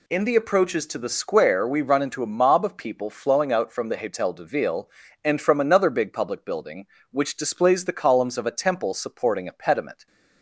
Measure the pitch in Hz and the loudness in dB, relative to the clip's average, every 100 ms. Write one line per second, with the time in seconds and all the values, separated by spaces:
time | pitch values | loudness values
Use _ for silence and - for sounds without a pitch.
0 | _ 175 214 233 220 196 180 165 - 135 | _ -4 0 0 2 2 2 0 -6 -8
1 | 120 - - 208 147 92 113 147 135 139 | -6 -6 2 4 4 2 0 -2 2 2
2 | 139 131 113 110 127 160 190 - 117 101 | 2 -4 -6 2 4 4 2 -8 -12 -8
3 | 104 - - 139 143 113 120 - 113 101 | -10 -4 0 2 2 0 0 -4 -4 -6
4 | 104 - 98 90 82 143 101 82 - - | -6 -4 -4 -4 -8 -4 -2 -4 -8 -20
5 | - _ 151 147 - 147 143 190 180 123 | -20 _ -4 0 2 2 4 4 4 0
6 | 101 - 95 95 - 82 76 85 98 _ | -4 -4 -6 -6 -6 -6 -6 -16 -18 _
7 | _ 131 143 - 151 - 180 185 180 - | _ -4 -4 -6 -8 0 2 2 -2 0
8 | 147 127 127 120 113 - - 90 95 92 | 2 4 2 -4 -6 -2 -2 -2 -6 -6
9 | - _ 120 98 90 _ - 135 78 - | -10 _ -2 -2 -6 _ 0 0 -2 -20
10 | - _ _ _ | -20 _ _ _